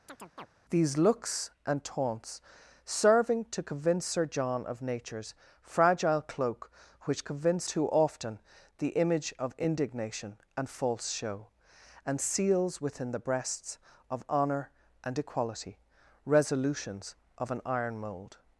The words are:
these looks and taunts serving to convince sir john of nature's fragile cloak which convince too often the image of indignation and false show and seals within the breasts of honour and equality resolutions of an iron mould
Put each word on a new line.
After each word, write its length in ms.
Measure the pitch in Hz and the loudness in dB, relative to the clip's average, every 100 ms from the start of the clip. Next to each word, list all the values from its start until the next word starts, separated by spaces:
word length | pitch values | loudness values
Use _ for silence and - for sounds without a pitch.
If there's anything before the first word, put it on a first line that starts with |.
| - 269 180 - - _ _ | -20 -18 -16 -16 -20 _ _
these 280 | 175 156 143 | 2 4 6
looks 520 | 180 233 - - - _ - | 4 4 -2 -6 -8 _ -2
and 160 | 143 | -2
taunts 600 | - - 127 113 - - - - - - | -2 -4 -2 -4 -10 -18 -18 -20 -20 -20
serving 600 | - - 208 226 233 233 220 | -8 4 6 6 4 -2 -2
to 180 | - | -8
convince 420 | 170 143 160 175 - | -6 -2 2 2 0
sir 200 | 180 156 | -2 0
john 400 | 143 127 123 - | 0 0 -2 -4
of 160 | 120 | -6
nature's 520 | 127 120 - 113 107 - - _ | -4 -4 -6 -10 -10 -16 -20 _
fragile 580 | - - 170 180 170 156 | -4 4 6 6 2 2
cloak 500 | - - 123 110 - - - _ | -2 -2 -2 -2 -12 -20 -20 _
which 200 | - 139 | -4 -4
convince 420 | - 143 165 175 | -4 0 0 0
too 240 | - 165 147 | -2 0 2
often 500 | 151 156 - 117 107 _ - - _ | 4 4 0 -8 -8 _ -20 -20 _
the 100 | 147 | -2
image 460 | - 170 165 - - | 2 2 2 -2 -6
of 160 | 127 - | -6 -2
indignation 760 | 165 160 143 123 110 - 104 107 _ - | -2 0 -2 -2 -6 -8 -12 -14 _ -6
and 120 | 135 | -6
false 420 | - 127 113 - | -2 -2 0 -4
show 380 | - 113 101 110 _ _ - - - - | -4 -4 -6 -12 _ _ -20 -20 -10 -6
and 140 | 139 | -4
seals 600 | - - 196 185 180 - | -2 0 4 4 2 -2
within 300 | 143 - 127 | -6 -4 -4
the 80 | 120 | -4
breasts 600 | - 131 - - - - - - _ | -2 -2 -2 -8 -10 -16 -20 -20 _
of 160 | 127 - | -8 -2
honour 420 | 147 143 139 135 _ _ _ | 0 2 0 -6 _ _ _
and 160 | 127 127 | -6 -4
equality 600 | 147 - 117 110 95 - _ _ _ _ | -4 -2 -2 -4 -12 -16 _ _ _ _
resolutions 920 | - 147 143 139 135 147 - 101 - - _ - | 4 4 6 2 0 -2 -6 -10 -12 -18 _ -8
of 140 | 123 | -4
an 100 | 123 | -4
iron 340 | 127 127 120 110 | -2 0 0 -4
mould 380 | 107 92 104 - _ | -6 -8 -12 -20 _